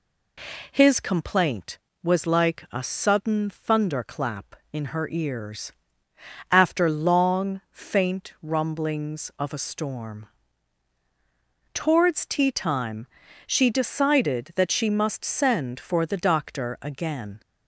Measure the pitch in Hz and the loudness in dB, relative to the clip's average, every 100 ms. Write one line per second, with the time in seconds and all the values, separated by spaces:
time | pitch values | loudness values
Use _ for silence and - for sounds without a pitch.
0 | _ _ _ - - - - - 277 262 | _ _ _ -18 -16 -14 -6 6 6 6
1 | - 180 - 202 165 107 - - _ _ | 0 -2 0 0 2 -2 -8 -18 _ _
2 | 170 175 165 165 170 160 - - 127 - | 0 2 2 2 2 -2 -10 -8 -6 -2
3 | - 202 220 214 202 - - 220 202 135 | 2 2 2 -2 -2 -6 0 2 2 -2
4 | - - 127 104 - - _ 151 139 160 | -6 -4 -4 -4 -12 -20 _ -6 -4 -4
5 | 160 170 151 123 104 104 - _ _ _ | -4 -4 -4 -4 -8 -10 -14 _ _ _
6 | _ _ - - - 185 185 - 165 151 | _ _ -20 -20 4 4 6 2 0 2
7 | 165 175 185 185 196 190 _ - - 202 | 2 4 4 0 -2 -6 _ -20 -2 0
8 | 185 190 - - 156 156 160 156 156 151 | 0 -2 -8 -14 -2 0 0 -2 -2 -2
9 | 151 151 - - 143 143 - - 143 127 | -4 -6 -10 -6 -6 -4 -8 -6 -6 -6
10 | 113 107 107 _ _ _ _ _ _ _ | -8 -10 -14 _ _ _ _ _ _ _
11 | _ _ _ _ _ _ _ - - 330 | _ _ _ _ _ _ _ -4 2 4
12 | 349 302 - - 269 - 180 135 117 110 | 4 0 -6 0 0 0 -2 -2 -2 -6
13 | 117 _ - - - - 247 262 247 - | -12 _ -20 -20 -6 2 2 2 -2 0
14 | 277 294 165 123 123 - 185 - 220 208 | 2 4 2 -2 -2 0 0 2 0 2
15 | 214 - - - 269 208 127 120 - 175 | 0 -2 -6 0 2 2 -2 -8 -2 0
16 | 165 190 196 160 - - 120 120 147 135 | 0 0 2 2 0 -6 -6 -6 -8 -6
17 | 160 139 107 104 _ _ | -6 -4 -8 -12 _ _